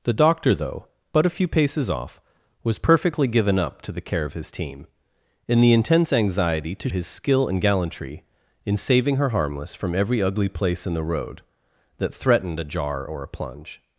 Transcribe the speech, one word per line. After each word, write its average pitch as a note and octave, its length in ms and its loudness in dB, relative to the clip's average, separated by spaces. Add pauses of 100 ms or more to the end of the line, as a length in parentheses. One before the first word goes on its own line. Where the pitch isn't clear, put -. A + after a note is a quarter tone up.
The A#2 100 0
doctor D3+ 420 4
though D2 320 -6 (260)
but D#3 120 4
a F3 100 0
few F3+ 120 0
paces D3 420 0
off B1+ 320 -6 (420)
was A2+ 160 0
perfectly D#3+ 500 2
given G#2 320 2
up D#2 220 -2
to - 120 -8
the E2+ 80 -6
care E2 240 -2
of C#2+ 100 -8
his D#2 160 -8
team, C#2 360 -8 (600)
in A#2 140 4
the A#2+ 120 8
intense D#3+ 400 4
anxiety F2+ 640 0
to - 140 -8
his F#2 180 -2
skill C3+ 400 0
and F2+ 140 -2
gallantry E2+ 600 -2 (420)
in G#2 100 0
saving B2+ 400 2
her C3+ 140 0
harmless D2 440 -4
from F2 220 -4
every G#2 260 0
ugly G2 280 0
place F2+ 360 -2
in F2+ 80 -2
the E2 100 -2
road D2+ 400 -6 (540)
that - 160 -2
threatened F#2 460 0
a D#2+ 60 -6
jar D2 400 -4
or D2 180 -8
a C2+ 40 -10
plunge. C#2+ 540 -12 (180)